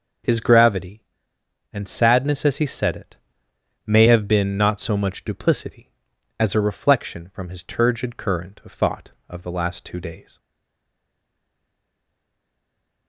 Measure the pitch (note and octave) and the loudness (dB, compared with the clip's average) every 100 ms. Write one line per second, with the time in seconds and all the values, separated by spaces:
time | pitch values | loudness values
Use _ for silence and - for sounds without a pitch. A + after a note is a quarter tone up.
0 | _ _ - A#2 - A#2 A#2 G2 F#2 G#2 | _ _ -4 -2 4 6 6 2 -8 -16
1 | _ _ _ _ _ _ _ G#2 G2+ - | _ _ _ _ _ _ _ -10 -8 2
2 | A2+ B2+ C3+ D3 D3 - D3+ - F#2+ F2+ | 4 4 2 0 -2 0 -6 -2 -4 -4
3 | - _ _ _ _ _ _ _ - A2 | -14 _ _ _ _ _ _ _ 2 6
4 | A2+ A#2 G2+ G#2 G2 G2 G#2 G#2 - G#2 | 6 6 4 2 2 0 0 0 -4 -2
5 | G2+ - - G2+ - D3+ - - _ _ | -2 -4 -10 -4 -2 -2 -6 -14 _ _
6 | _ _ _ _ A2 G#2+ G#2 - - C3 | _ _ _ _ -2 0 -2 -2 0 0
7 | - F2 F2 - F2+ F2+ - - A#2+ A#2+ | -2 -14 -14 -12 -10 -10 -10 0 0 0
8 | - - - F2 F2+ G2+ - - F#2 - | -8 -6 -4 -4 -6 -16 -20 -4 -2 -2
9 | - _ _ F2+ F2+ F2 E2+ - - F2+ | -16 _ _ -12 -8 -4 -4 -6 -12 -10
10 | F2 E2 - _ _ _ _ _ _ _ | -10 -14 -20 _ _ _ _ _ _ _
11 | _ _ _ _ _ _ _ _ _ _ | _ _ _ _ _ _ _ _ _ _
12 | _ _ _ _ _ _ _ _ _ _ | _ _ _ _ _ _ _ _ _ _